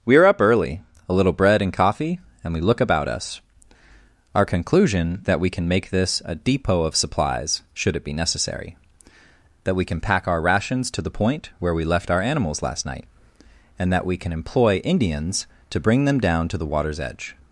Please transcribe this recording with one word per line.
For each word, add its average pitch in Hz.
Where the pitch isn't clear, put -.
We 120
are 170
up 202
early; 95
a 92
little 92
bread 101
and 95
coffee, 151
and 82
we 80
look 107
about 85
us. -
Our 101
conclusion 90
that 82
we 90
can 85
make 92
this 92
a 82
depot 95
of 78
supplies, 73
should 80
it 69
be 71
necessary; -
that 95
we 92
can 85
pack 92
our 85
rations 101
to -
the -
point 120
where 87
we 82
left 85
our 87
animals 104
last 65
night, -
and 90
that 87
we 90
can 87
employ 95
Indians 87
to 80
bring 127
them 139
down 85
to 90
the 80
water's 76
edge. -